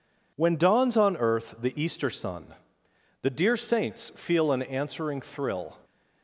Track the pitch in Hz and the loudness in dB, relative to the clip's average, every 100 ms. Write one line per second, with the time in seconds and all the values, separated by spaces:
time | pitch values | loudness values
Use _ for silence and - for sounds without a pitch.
0 | _ _ _ - 170 160 175 226 254 226 | _ _ _ 0 2 4 6 6 4 4
1 | 202 180 117 113 - - 123 147 165 - | 4 4 2 2 -2 -4 -4 -2 -4 -2
2 | 135 - 101 87 - - _ _ _ _ | -4 -2 -6 -8 -14 -20 _ _ _ _
3 | _ _ 135 123 196 240 - 233 131 - | _ _ -4 0 0 0 0 0 0 -6
4 | - - - 170 156 131 131 131 143 - | -14 -14 0 2 2 0 -2 -4 -4 -6
5 | 156 139 - - 135 95 80 - _ _ | -6 -6 -8 -6 -4 -4 -6 -14 _ _
6 | _ _ | _ _